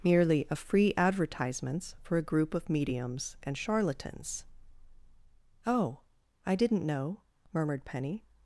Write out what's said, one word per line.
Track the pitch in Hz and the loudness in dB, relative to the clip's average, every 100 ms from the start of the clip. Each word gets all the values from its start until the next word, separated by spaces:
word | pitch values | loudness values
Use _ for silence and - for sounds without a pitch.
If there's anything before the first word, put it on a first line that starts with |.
Merely | 180 175 170 156 - | 6 6 6 4 2
a | |
free | 151 - 202 202 - | -6 2 4 4 4
advertisements | 180 196 156 - 127 131 131 156 - - | 2 2 -2 -2 -4 -4 -4 -4 -6 -16
for | - 170 | -2 -2
a | |
group | 156 160 156 | 2 0 2
of | 170 - | -2 -2
mediums | 156 143 123 123 127 - - | 0 0 -2 -4 -6 -8 -8
and | - 143 | -8 -6
charlatans." | - 214 190 135 - - - - - - - - - - - - - - _ _ | 0 2 2 -2 -8 -10 -10 -10 -12 -20 -20 -20 -20 -20 -20 -20 -20 -20 _ _
"Oh, | 226 247 151 131 _ _ _ _ | 0 2 0 -4 _ _ _ _
I | - | -2
didn't | 190 233 208 | 2 4 2
know," | 156 143 143 202 _ _ - | 0 -2 -4 -8 _ _ -6
murmured | 165 151 139 | -2 -2 -4
Penny. | - 127 139 208 - _ | -6 -6 -6 -8 -12 _